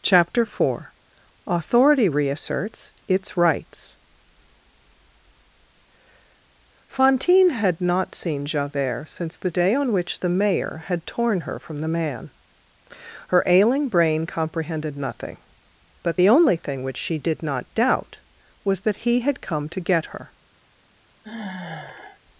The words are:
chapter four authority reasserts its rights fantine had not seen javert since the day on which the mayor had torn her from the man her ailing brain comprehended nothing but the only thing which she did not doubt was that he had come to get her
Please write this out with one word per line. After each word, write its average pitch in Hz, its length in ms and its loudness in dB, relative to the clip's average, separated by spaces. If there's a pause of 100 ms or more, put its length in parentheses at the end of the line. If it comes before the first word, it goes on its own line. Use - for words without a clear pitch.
chapter 190 420 4
four 143 480 -2 (520)
authority 240 640 4
reasserts 143 840 -2 (160)
its 185 300 -2
rights - 600 -2 (3000)
fantine 320 640 4
had 208 280 0
not 180 360 0
seen 143 320 -4
javert 143 600 -2
since - 280 -6
the 180 140 -4
day 180 240 2
on 277 180 0
which - 280 -2
the 180 80 0
mayor 180 580 0
had 175 180 -4
torn 233 360 -2
her - 180 -6
from 147 220 -8
the 156 60 -2
man 160 440 -4 (960)
her - 180 4
ailing 233 440 4
brain 160 360 2
comprehended 156 720 -4
nothing - 400 -8 (640)
but 170 160 -2
the 185 140 4
only 262 260 6
thing 139 300 -6
which 131 120 -4
she 160 220 -4
did 160 240 -2
not 143 320 -6
doubt - 460 0 (420)
was 196 200 0
that 208 200 -4
he 240 180 2
had 254 200 -2
come 151 280 -4
to 190 120 -6
get 170 240 0
her - 260 -14 (2000)